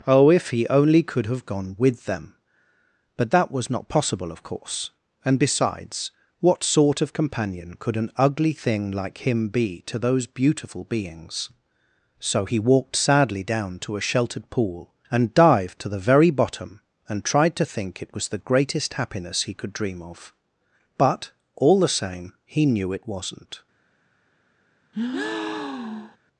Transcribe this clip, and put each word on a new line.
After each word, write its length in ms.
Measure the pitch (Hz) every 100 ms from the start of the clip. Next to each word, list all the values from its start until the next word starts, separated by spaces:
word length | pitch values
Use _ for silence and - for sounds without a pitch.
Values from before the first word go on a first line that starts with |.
| -
Oh, 240 | 135 143
if 180 | 175 -
he 180 | 117 113
only 360 | 135 151 160
could 240 | 165 127 107
have 180 | 127
gone 300 | - 98 95 95
with 280 | 131 117
them! 300 | - 90 76 _ _ _ _ _ _ _ _ -
But 140 | 113
that 200 | 180 175
was 180 | 131 113
not 200 | 120 -
possible, 420 | 156 - 101 90
of 120 | 80
course; 480 | - - - - - _ _ _
and 160 | 131 135
besides, 720 | 131 - 117 87 - - - _ _ _
what 240 | 175 -
sort 380 | - - 147 139
of 120 | 147
companion 640 | - 151 - 104 90 85
could 220 | 87 - 110
an 140 | 113
ugly 380 | - 139 143 160
thing 380 | 143 - 107 101
like 360 | 98 95 - 135
him 220 | 117 110
be 320 | 123 110 85
to 180 | - 113
those 280 | 120 131 117
beautiful 580 | - 135 151 - 90
beings? 640 | 90 117 90 82 80 - - _ _ _ _ _ _ _
So 260 | - 113
he 140 | 95 113
walked 360 | 113 131 -
sadly 480 | - - 143 127 98
down 360 | 92 113 98 90
to 160 | -
a 60 | 104
sheltered 480 | - 127 120 123 -
pool 420 | - 107 87 - _ _
and 220 | 120 117
dived 440 | - 165 117 90 -
to 100 | 104
the 100 | 101
very 320 | 95 139 170
bottom, 500 | 135 110 - 92 - _ _ -
and 180 | 104
tried 300 | - 143 165 -
to 80 |
think 360 | 156 - 95 -
it 120 | -
was 160 | 110 -
the 80 | 101
greatest 560 | - 127 143 156 -
happiness 500 | - 123 101 87 -
he 100 | -
could 200 | 95 101
dream 280 | - 104 90
of. 320 | 85 85 - _ _ _ _ _ _ -
But, 340 | 143 160 - _ _
all 240 | - 135 190
the 100 | 170
same, 440 | - 98 90 87 _
he 200 | _ 151
knew 280 | 151 110 95
it 140 | 95 -
wasn't! 540 | 95 - - 85 - _ _ _ _ _ _ _ _ _ _ _ _ _ - 240 269 330 320 320 311 285 262 226 220 214 _ _